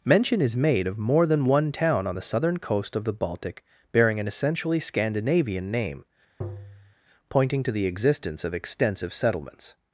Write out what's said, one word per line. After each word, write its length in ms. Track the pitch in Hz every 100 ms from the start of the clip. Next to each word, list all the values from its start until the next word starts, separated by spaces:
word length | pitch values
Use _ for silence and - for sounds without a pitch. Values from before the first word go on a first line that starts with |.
Mention 380 | 123 180 247 220
is 160 | 131 120
made 300 | 156 110 90
of 100 | 107
more 300 | 107 151 165
than 180 | 156
one 260 | 127 139 151
town 360 | - 160 113 95
on 100 |
the 80 | 92
southern 360 | - 110 160 175
coast 360 | - 104 98
of 80 | 110
the 100 | 110
Baltic 520 | 107 92 87 92 - _ _ _
bearing 300 | 113 113 107
an 80 | 104
essentially 500 | - 139 165 160 165
Scandinavian 920 | - 107 110 107 110 175 123 92 92
name, 320 | 120 98 67 - _ _ _ - - - - _ _ _ _ _
pointing 360 | 139 131 139
to 80 | 123
the 140 | 107 95
existence 600 | 92 123 147 90 78 85
of 80 |
extensive 580 | 87 - - 117 98 87
settlements. 640 | - 123 90 69 - - _ _